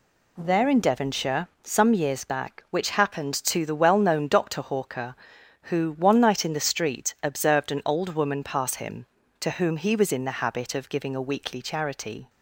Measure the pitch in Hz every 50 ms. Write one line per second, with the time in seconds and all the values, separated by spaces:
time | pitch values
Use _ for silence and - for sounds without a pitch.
0 | _ _ _ _ _ _ _ - 165 175 185 196 247 277 285 240 180 156 127 -
1 | 139 139 135 - - 139 131 147 180 - _ _ _ - - - 214 233 233 185
2 | 156 139 135 131 - - 135 131 127 131 _ - _ _ - 175 - - - -
3 | 202 - - 170 147 143 139 - - - - 180 160 151 156 151 165 165 190 208
4 | 208 185 160 151 147 139 - 202 - - - - 135 - 139 135 131 _ - 127
5 | 120 123 131 _ - - - - - - _ _ _ - 180 170 165 160 151 156
6 | 175 196 220 240 240 220 196 - - 160 156 147 - - - - 170 151 123 -
7 | - - - _ - 147 135 - - 156 151 147 - - 143 143 - - 147 165
8 | 190 185 160 156 151 143 139 139 139 - - 143 131 127 - - - - - 117
9 | 127 _ _ _ _ _ _ _ - 165 - - 180 165 160 156 - 208 220 214
10 | 208 - - 127 131 135 127 - 123 120 - 123 123 - - 139 127 - - 139
11 | - 139 135 135 131 131 143 131 - - - 127 - - - 156 156 143 139 -
12 | - 110 - - 131 _ _ _